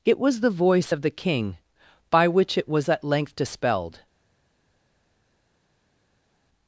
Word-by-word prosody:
It 230 - +3
was 265 -1 +1
the 250 - +3
voice 180 -3 +2
of 165 -4 -1
the 155 - -1
king 115 - -4 0.5
by 165 +1 +6
which 190 +2 +2
it - - -2
was 155 0 -1
at 160 - +1
length 145 -1 -2
dispelled. 95 - -3
165 Hz, 125 wpm, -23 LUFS, 145-185 Hz, 0.5 s, by